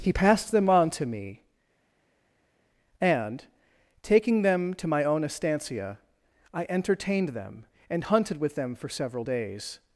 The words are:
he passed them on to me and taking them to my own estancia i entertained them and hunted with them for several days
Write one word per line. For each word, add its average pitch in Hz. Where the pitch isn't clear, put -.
he 185
passed 196
them 196
on 170
to 147
me 101
and 127
taking 220
them 185
to -
my 147
own 151
estancia 139
i 170
entertained 190
them 110
and 170
hunted 208
with 147
them 123
for 135
several 123
days 110